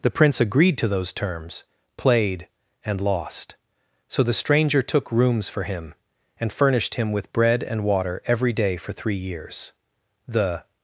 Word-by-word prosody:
The - - +2
prince 150 -6 +5
agreed 140 - +4
to 115 - +1
those 95 -3 -1
terms, 85 -4 -5 0.3
played, 105 -8 +2 0.4
and 105 -2 -3
lost; 100 -4 -2 0.5
so 130 - +2
the 120 -1 0
stranger 145 +2 +4
took 140 +1 -1
rooms 115 -3 +2
for - - -4
him, 85 -6 -7 0.5
and 115 -1 -2
furnished 135 -2 +2
him 110 -3 -2
with 105 -1 -4
bread 115 +1 +3
and 110 -2 -4
water 95 -3 -1
every 120 0 +1
day 100 -5 0
for 100 +4 -9
three 105 -1 -3
years. 90 -4 -5 0.5
The 100 -8 -1
110 Hz, 160 wpm, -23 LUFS, 95-120 Hz, 0.5 s, prince